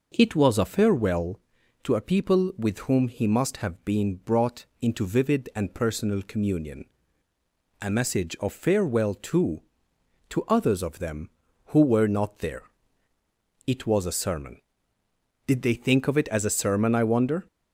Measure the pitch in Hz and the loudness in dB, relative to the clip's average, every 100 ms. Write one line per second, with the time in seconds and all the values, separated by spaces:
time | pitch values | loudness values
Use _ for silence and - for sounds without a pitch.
0 | _ - 233 160 139 107 90 - 220 151 | _ 0 2 4 4 4 0 2 2 2
1 | 101 87 85 92 _ _ _ _ - 110 | 0 0 -4 -8 _ _ _ _ -2 -2
2 | - 190 190 185 185 - 110 98 - 131 | 2 -2 2 0 0 -2 -4 -4 0 0
3 | 127 - 113 110 131 - 104 - - 104 | 0 0 0 2 0 -4 -8 -6 -2 0
4 | 101 92 - 117 120 - - _ 120 117 | 0 -4 0 2 2 -4 -20 _ -4 -2
5 | 98 113 135 143 123 107 98 - 113 - | 0 0 0 -2 -2 -6 -6 -2 -2 -2
6 | 107 101 - 110 101 90 76 67 - _ | -4 -4 -4 -2 -2 -2 -6 -12 -18 _
7 | _ _ _ _ _ _ _ _ 101 107 | _ _ _ _ _ _ _ _ -4 -2
8 | 120 107 82 - 101 - 160 202 175 117 | 0 -2 -4 -6 -6 -2 0 0 2 0
9 | 107 95 - 170 143 78 _ _ _ _ | 0 -4 -2 0 0 -4 _ _ _ _
10 | _ _ _ - - 226 143 92 87 - | _ _ _ -6 0 2 2 0 -4 -8
11 | 82 76 90 _ _ _ - 151 147 110 | -8 -8 -12 _ _ _ 0 4 6 4
12 | 107 101 104 _ 80 62 - _ _ _ | 4 2 -2 _ -8 -8 -18 _ _ _
13 | _ _ _ _ _ _ - 127 110 107 | _ _ _ _ _ _ -6 -4 0 0
14 | 90 - - 80 64 60 _ _ _ _ | 0 -4 -4 -6 -8 -18 _ _ _ _
15 | _ _ _ _ - 131 123 117 - 131 | _ _ _ _ -4 -2 0 -2 2 2
16 | 139 143 147 110 104 - 107 101 113 117 | 2 0 0 -2 -2 -2 0 0 2 2
17 | 113 117 127 165 - _ _ | 2 0 0 -4 -8 _ _